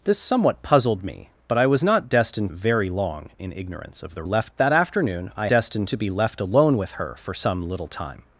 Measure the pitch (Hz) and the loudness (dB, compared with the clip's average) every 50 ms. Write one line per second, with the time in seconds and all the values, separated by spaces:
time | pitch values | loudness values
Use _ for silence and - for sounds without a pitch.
0 | _ 196 202 - - - 254 254 208 135 - - - - 147 139 127 123 107 92 | _ 0 0 0 2 0 2 4 4 2 2 0 0 4 4 6 6 4 0 0
1 | 95 90 55 50 - _ _ _ _ - 117 117 127 135 139 135 165 196 220 202 | -4 -10 -10 -12 -18 _ _ _ _ -2 2 2 4 4 4 4 4 2 2 0
2 | 127 123 127 120 113 - - - 107 90 82 87 95 113 117 113 101 92 90 98 | 0 2 2 2 2 2 -2 -4 -4 -4 -4 -2 0 2 2 2 0 0 0 -2
3 | 98 87 78 76 73 - _ _ 92 95 - 95 92 90 85 78 73 - - - | -2 -2 -4 -8 -12 -16 _ _ -12 -10 -8 -10 -10 -10 -10 -12 -12 -14 -14 -14
4 | - 85 - 82 80 90 101 110 110 - _ - 131 139 151 165 180 - - 208 | -14 -12 -10 -10 -4 -2 0 -2 -2 -2 _ 0 2 4 4 2 2 2 0 -2
5 | 165 107 90 87 92 - - - 107 101 120 117 110 - - 107 101 - - 113 | 0 0 -2 -4 -6 -8 -6 -6 0 2 2 2 2 0 -4 -4 -4 -4 -4 -4
6 | 110 98 92 98 110 110 - - 101 90 101 139 151 156 139 107 95 - - - | -4 -4 0 0 0 -2 0 -4 -4 2 4 4 4 6 4 0 -2 -4 -6 -8
7 | 87 67 60 - - - 90 - - 110 92 90 87 85 92 85 82 76 - - | -8 -8 -8 -10 -10 -8 -6 -2 -2 -2 -2 -2 -4 -6 -6 -8 -8 -10 -8 -10
8 | 85 71 65 - - _ _ | -10 -10 -10 -16 -20 _ _